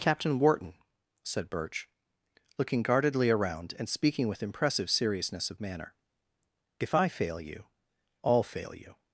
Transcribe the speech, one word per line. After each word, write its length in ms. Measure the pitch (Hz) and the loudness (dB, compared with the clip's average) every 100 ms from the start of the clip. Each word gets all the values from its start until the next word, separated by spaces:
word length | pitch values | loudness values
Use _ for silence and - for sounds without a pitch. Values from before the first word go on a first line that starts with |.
"Captain 380 | 170 151 160 131 | 2 0 0 4
Wharton," 340 | 147 - 87 - _ _ _ _ | 4 4 -4 -14 _ _ _ _
said 240 | - - 85 | -6 -4 -4
Birch, 400 | 87 80 - - _ _ _ _ _ _ - | -6 -4 -8 -12 _ _ _ _ _ _ -4
looking 240 | 135 127 | 0 0
guardedly 480 | 113 127 147 131 120 | 4 4 4 4 4
around 460 | 110 95 80 87 - | 4 0 -4 -10 -6
and 100 | 120 | -4
speaking 400 | - 151 - 117 | 2 0 2 -2
with 140 | 98 | -2
impressive 480 | 104 - 147 - 92 | -6 0 0 0 0
seriousness 640 | - 113 98 85 92 - | 2 2 0 -4 -4 -6
of 100 | - | -6
manner, 320 | 101 90 78 _ _ _ _ _ _ _ _ _ | -8 -8 -10 _ _ _ _ _ _ _ _ _
"if 160 | 113 | 0
I 140 | 160 185 | 2 2
fail 300 | - 85 82 | 0 -4 -4
you, 280 | 76 - - _ _ _ _ _ | -8 -12 -16 _ _ _ _ _
all 200 | - 120 | 4 4
fail 320 | 107 90 85 | 2 -6 -10
you. 220 | 85 - - _ | -14 -18 -20 _